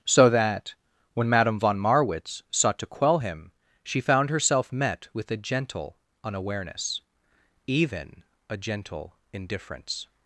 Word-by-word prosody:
So 125 Hz, -, +9 dB
that 110 Hz, -4 st, +1 dB, 0.4 s
when 120 Hz, 0 st, 0 dB
Madame 115 Hz, -2 st, +4 dB
von 105 Hz, -2 st, +2 dB
Marwitz 105 Hz, -, +1 dB
sought -, -, +3 dB
to -, -, -6 dB
quell 160 Hz, +4 st, +2 dB
him 85 Hz, -, -8 dB, 0.3 s
she 130 Hz, -, -2 dB
found 135 Hz, +1 st, +3 dB
herself 145 Hz, -5 st, +2 dB
met 135 Hz, 0 st, -2 dB
with 110 Hz, 0 st, -8 dB
a 110 Hz, -, -2 dB
gentle 130 Hz, +5 st, -5 dB, 0.3 s
unawareness, 100 Hz, -3 st, -5 dB, 0.7 s
even 150 Hz, +4 st, -2 dB, 0.3 s
a 110 Hz, -, -6 dB
gentle 105 Hz, 0 st, -8 dB, 0.2 s
indifference. 95 Hz, -2 st, -8 dB
115 Hz, 130 wpm, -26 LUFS, 105-135 Hz, 0.7 s, So